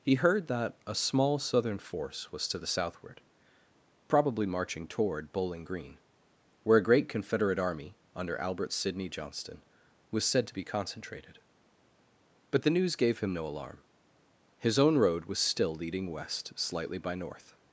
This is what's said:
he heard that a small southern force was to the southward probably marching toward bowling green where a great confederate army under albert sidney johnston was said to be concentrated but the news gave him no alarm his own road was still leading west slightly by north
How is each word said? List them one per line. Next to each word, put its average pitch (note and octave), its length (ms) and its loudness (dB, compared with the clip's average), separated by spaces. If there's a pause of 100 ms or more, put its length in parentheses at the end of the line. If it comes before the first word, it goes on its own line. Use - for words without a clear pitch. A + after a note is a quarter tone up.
he C3+ 120 4
heard F3 320 2
that A#2+ 300 -4 (100)
a G#2+ 80 -6
small C#3 420 2
southern A#2 400 0
force - 540 -8
was - 160 -6
to - 100 -6
the D#2+ 100 -8
southward - 540 -6 (880)
probably C3 400 4
marching F2+ 400 -2
toward D#2 440 -2
bowling F2+ 320 -2
green D#2 380 -10 (640)
where A2 140 8
a G#2 60 8
great B2 260 6
confederate G2+ 500 0
army E2+ 380 -4 (180)
under F2 220 -4
albert F#2 340 -4
sidney F#2 380 -4
johnston D2+ 520 -10 (480)
was A2 160 0
said A#2+ 220 2
to - 60 -16
be F#2+ 100 -6
concentrated - 760 -8 (1120)
but C#3 120 2
the D3+ 80 4
news F3 240 2
gave A#2 240 2
him G2 140 -2
no E2 120 -4
alarm C#2 360 -8 (760)
his A#2 220 2
own D3+ 180 6
road F2 280 4
was F#2+ 140 -4
still E2+ 360 0
leading E2+ 360 -4
west - 440 -8
slightly E2+ 440 -6
by F2+ 160 -4
north - 440 -10 (140)